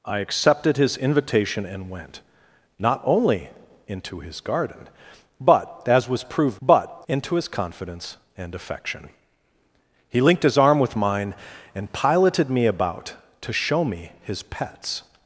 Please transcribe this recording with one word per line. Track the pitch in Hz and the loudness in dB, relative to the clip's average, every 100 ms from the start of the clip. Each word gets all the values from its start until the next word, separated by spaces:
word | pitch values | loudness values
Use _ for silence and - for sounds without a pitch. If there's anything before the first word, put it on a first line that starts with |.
I | - 101 | -4 -6
accepted | 98 - 151 147 160 139 | -4 2 2 4 2 2
his | 135 - | 0 2
invitation | 131 143 139 110 101 - | 0 0 2 0 0 -4
and | 101 95 92 | -8 -10 -12
went, | 92 80 - _ _ _ _ _ _ | -12 -14 -20 _ _ _ _ _ _
not | 110 - | 0 0
only | - 185 226 98 69 - - _ - | 2 2 2 0 -4 -20 -20 _ -12
into | 95 - 90 | -10 -10 -12
his | 78 80 | -12 -12
garden | - 143 147 - - _ - - _ _ | -6 -4 -4 -8 -20 _ -20 -20 _ _
but, | 131 117 - - - | 4 4 4 -8 2
as | 127 123 | 2 2
was | 123 | -6
proved | - - 143 98 | -4 0 0 2
but, | 131 143 87 - - | 6 6 4 -14 -4
into | 135 - | -4 -2
his | 170 - | -6 -4
confidence | - 87 - 87 87 - - _ - | -6 -6 -8 -12 -10 -14 -16 _ -12
and | 87 | -10
affection. | 85 - 76 - - 90 _ _ _ _ _ _ _ _ _ _ | -10 -10 -10 -10 -12 -16 _ _ _ _ _ _ _ _ _ _
He | 120 | 2
linked | 139 175 | 4 4
his | 147 143 | 4 6
arm | 139 147 | 6 6
with | 127 | 2
mine | 113 101 101 101 - - - - | 0 -2 -2 -6 -10 -18 -20 -14
and | 98 101 | -12 -10
piloted | - 135 170 185 185 139 | -2 2 4 4 2 0
me | 127 117 | 2 2
about | 87 90 - - - _ _ | 2 -4 -4 -14 -18 _ _
to | - | -8
show | 113 - 151 | -6 -2 -2
me | 156 85 82 - | -2 -6 -12 -16
his | - 95 | -10 -10
pets. | - - 131 - - - - _ | -10 -10 -10 -10 -10 -10 -14 _